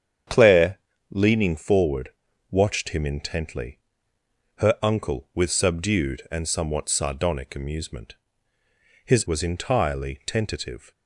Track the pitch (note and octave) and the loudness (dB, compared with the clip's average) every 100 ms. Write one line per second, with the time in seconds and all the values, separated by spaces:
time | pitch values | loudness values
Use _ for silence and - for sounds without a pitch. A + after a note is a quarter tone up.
0 | _ _ _ - A2 F2+ E2+ - _ _ | _ _ _ 6 8 8 6 -2 _ _
1 | _ G2 G#2 A2+ F#2+ D#2+ - G2 E2 C2+ | _ 2 2 4 2 -2 2 2 2 -2
2 | - _ _ _ _ F#2 G#2 - - E2 | -8 _ _ _ _ 0 2 0 -6 -4
3 | D2 C#2+ - E2 D#2 - A#1+ - _ _ | -4 -6 -6 -8 -6 -8 -10 -14 _ _
4 | _ _ _ _ _ _ G#2 - G#2+ G#2+ | _ _ _ _ _ _ 0 2 0 -2
5 | - C2 - E2+ F2 - F#2+ E2+ F#2+ G2+ | -2 -6 -6 -2 -2 2 0 0 -2 0
6 | C#2 B1+ - E2 D#2+ - D#2 D2+ - - | -2 -6 -8 -8 -6 -4 -4 -4 -4 -4
7 | D2 C#2 F2 D2 C#2 C#2+ C#2 D#2 - B1 | -4 -2 -4 -4 -8 -10 -8 -8 -8 -14
8 | A1 - _ _ _ _ _ _ _ _ | -16 -20 _ _ _ _ _ _ _ _
9 | - B2 - D#2 E2+ F2 - B2+ D#2 C#2 | 0 0 2 -4 -4 -6 -2 0 0 -2
10 | C2+ C2+ - A2+ G#2+ - - A#1 - _ | -8 -10 -6 -4 -4 -8 -10 -12 -18 _